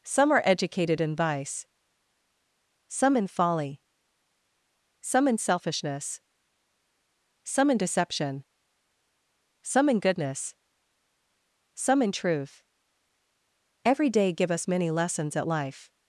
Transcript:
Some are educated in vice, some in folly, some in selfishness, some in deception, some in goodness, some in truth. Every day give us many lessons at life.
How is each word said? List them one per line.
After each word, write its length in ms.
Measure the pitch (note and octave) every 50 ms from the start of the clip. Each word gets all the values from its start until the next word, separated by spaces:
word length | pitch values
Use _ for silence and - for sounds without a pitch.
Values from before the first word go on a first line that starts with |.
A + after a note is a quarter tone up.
| _
Some 280 | - - - C#4 D4+
are 100 | D4+ - -
educated 540 | - F#3+ - F#3+ E3+ - G3+ E3+ E3+ D#3+ D3+
in 160 | E3 D3+ D#3
vice, 520 | D3+ E3 D#3+ D3 C#3 C#3+ - - - - _ _ _ _ _ _ _ _ _ _ _ _ _ _ _ _ _ _ _ _ _ _ _ _
some 280 | _ - - C4 C4+ C#4
in 120 | A#3+ G3
folly, 540 | F#3 - - F3 F3 E3+ D#3+ D3 C#3 C#3 _ _ _ _ _ _ _ _ _ _ _ _ _ _ _ _ _ _ _ _ _ _ _ _ _
some 280 | - - - B3+ C#4+
in 100 | C#4 A#3
selfishness, 840 | G#3+ - - F3+ F3+ - F3 D#3 - - D3 C#3 C#3+ - - - - _ _ _ _ _ _ _ _ _ _ _ _ _ _ _ _ _ _ _ _ _ _ _ _ _
some 260 | - - C4 C4+ C#4+
in 80 | C4+
deception, 680 | G#3 F#3 F3 - F#3 F3 _ - - D#3 C#3 C3+ C#3 - _ _ _ _ _ _ _ _ _ _ _ _ _ _ _ _ _ _ _ _ _ _ _
some 280 | _ - - B3+ C#4+ D4
in 100 | B3 G3+
goodness, 560 | - F#3+ F#3 F3+ D3+ C3+ C3 - - - - _ _ _ _ _ _ _ _ _ _ _ _ _ _ _ _ _ _ _ _ _ _ _ _
some 260 | - - - C4 C#4+
in 100 | B3+ G3+
truth. 520 | F#3 - - F3+ E3 C#3+ C#3 - - - _ _ _ _ _ _ _ _ _ _ _ _ _ _ _ _ _ _ _ _ _ _ _ _ _
Every 240 | A3+ C4+ - D#4 C4+
day 240 | G#3 A3 G3+ F#3+ E3+
give 180 | - F#3 F3
us 160 | E3+ E3+ -
many 240 | - F3+ F3+ F3 E3
lessons 440 | D#3+ E3 E3+ F3 - - D3+ D3+ -
at 120 | D#3 -
life. 460 | E3 E3 D#3 C#3+ C3+ - - - _ _ _ _